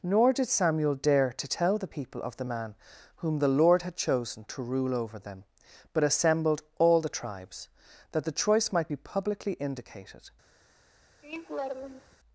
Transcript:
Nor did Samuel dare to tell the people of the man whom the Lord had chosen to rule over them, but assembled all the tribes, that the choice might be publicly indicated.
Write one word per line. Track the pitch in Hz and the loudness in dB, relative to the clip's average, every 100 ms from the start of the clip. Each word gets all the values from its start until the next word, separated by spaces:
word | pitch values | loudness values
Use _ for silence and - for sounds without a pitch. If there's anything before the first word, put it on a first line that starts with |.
Nor | 175 202 247 | 2 4 4
did | 262 254 | 4 0
Samuel | - 175 156 151 | 2 2 2 0
dare | 139 147 143 131 | 2 4 4 4
to | - 127 | -2 -8
tell | - 175 208 | -2 0 0
the | 196 | -4
people | - 127 - | -8 -8 -8
of | 123 - | -8 -6
the | |
man | 123 117 110 - - - - _ | -6 -6 -6 -12 -20 -20 -20 _
whom | 165 156 | -4 0
the | 143 | 2
Lord | 135 165 180 | 6 6 4
had | 175 - | 2 -6
chosen | - 127 120 - | 0 0 -2 -10
to | 107 - | -12 -8
rule | 120 131 131 | -4 -2 0
over | 123 113 110 | -2 -4 -8
them, | 101 95 - _ _ - _ | -12 -14 -18 _ _ -20 _
but | 160 | 0
assembled | 143 - 165 160 156 151 _ _ | 0 2 2 2 2 0 _ _
all | 170 165 | 4 4
the | 156 - | 2 -6
tribes, | 113 95 92 - - _ - - _ | -10 -10 -14 -16 -18 _ -20 -20 _
that | 160 | -4
the | 147 | -4
choice | 151 - 214 - | -2 2 2 2
might | 180 156 | -2 -2
be | 147 | -8
publicly | - 196 196 202 202 | -6 -4 -4 -4 -6
indicated. | - 143 127 - 104 95 - - _ _ _ _ _ _ _ _ _ 294 330 330 294 269 262 269 262 _ _ _ | -4 -6 -6 -12 -18 -16 -20 -20 _ _ _ _ _ _ _ _ _ -14 -14 -10 -8 -6 -8 -12 -16 _ _ _